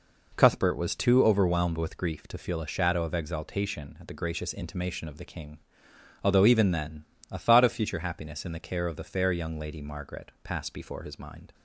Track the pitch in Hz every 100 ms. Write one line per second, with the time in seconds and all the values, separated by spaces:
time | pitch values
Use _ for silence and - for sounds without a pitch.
0 | _ _ _ - 123 - 92 65 87 -
1 | - 127 110 101 90 87 87 80 80 -
2 | 87 78 - - - 82 78 - 87 87
3 | 82 85 78 80 78 101 101 - 73 78
4 | 85 76 85 85 82 - 82 87 90 -
5 | 80 76 85 - 73 76 _ _ - -
6 | - _ 101 95 104 113 101 85 78 78
7 | - _ - 92 - 117 123 - 104 82
8 | 87 - 78 78 85 80 - 90 87 78
9 | 80 95 92 87 80 78 76 73 73 73
10 | 73 - - _ - 85 - - - 71
11 | 78 76 73 78 85 _